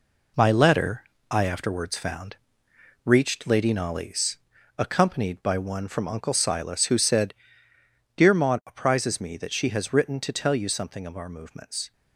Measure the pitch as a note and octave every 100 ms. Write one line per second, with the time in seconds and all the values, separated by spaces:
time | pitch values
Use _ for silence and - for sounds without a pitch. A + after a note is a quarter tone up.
0 | _ _ _ - A2 A2 D3+ B2 F2 A#2
1 | _ _ _ G#2+ F#2+ F2+ G#2+ F2+ E2+ -
2 | F2+ E2 F#2+ - _ _ _ _ - _
3 | - B2 C3+ - - A2 A2+ G#2 F2 E2+
4 | E2+ - - - _ _ _ - C3 -
5 | F#3 - G2 F2 G#2 F#2 F#2+ G2 G2 -
6 | F#2 A2+ - C3+ - E2 F2+ F2 - A#2+
7 | - A2+ G2+ - _ _ _ _ _ _
8 | _ - E3+ F#3+ C#3 B2 - - C3 C3
9 | B2 - F2+ E2 - - C3 G#2+ - C3+
10 | C#3+ C#3 - - C#3+ C#3 G2+ - F#2 G2+
11 | F2 F2+ F2 E2 D#2+ - - - - _
12 | _